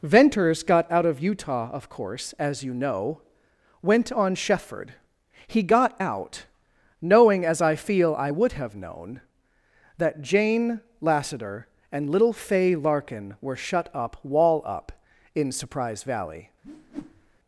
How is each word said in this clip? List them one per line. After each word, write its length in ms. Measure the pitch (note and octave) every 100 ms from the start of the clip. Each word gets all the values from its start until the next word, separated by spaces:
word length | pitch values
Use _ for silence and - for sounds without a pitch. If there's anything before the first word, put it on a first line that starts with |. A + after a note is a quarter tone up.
"Venters 600 | D#3 G#3 C#4+ A3 E3+ D#3+
got 280 | - E3+ E3
out 140 | E3+
of 140 | E3+ C3+
Utah, 500 | F3 G3+ - B2 A2+
of 180 | C#3 -
course, 440 | - G2 A#2+ - -
as 240 | D3 C#3
you 100 | C3+
know," 480 | B2 C#3 G2 A2 D#3 _ _ _ _ _ _
went 300 | E3+ A#3 A#3
on 240 | A#3+ F#3+
Shefford. 600 | F#3 - F#3+ - G2+ - - _ _ _ _ -
"He 160 | A3+
got 380 | F3 A3+ B3+ -
out, 460 | F#3 G2 - - - _ _ _ _ _
knowing 440 | E3 G#3+ A3+ F#3+
as 160 | E3+ D#3+
I 140 | D#3+
feel 400 | D#3 - G3 E3+
I 160 | D3+ C#3+
would 240 | D3 A#3+
have 220 | C#3+ A#2+
known 460 | G2+ F2 D#2 F2 C3 _ _ _ _ _ _ _ -
that 240 | D#3+ D3+
Jane, 600 | C3 G3 G#3+ A3+ A#3 A3+ _ _
Lassiter, 680 | D#3+ D3+ C3+ C3 G#2 G2+ - _ _
and 200 | C#3+ D3
little 220 | F3+ A#3
Fay 420 | G#3+ - F#3+ F#3
Larkin 640 | E3+ D3+ D3 - A2+ G2 G#2
were 160 | C3+ B2+
shut 320 | - F3+ E3+
up, 220 | C#3 A#2 -
wall 380 | C#3 D3 E3 D#3+
up 280 | A2 F2+ - - _ _ _
in 160 | - C#3
Surprise 520 | B2 A#2+ C#3+ A#2+ G#2+
Valley. 480 | C3+ A2+ E2+ D#2 - _ - D#4 _ - - _ _ _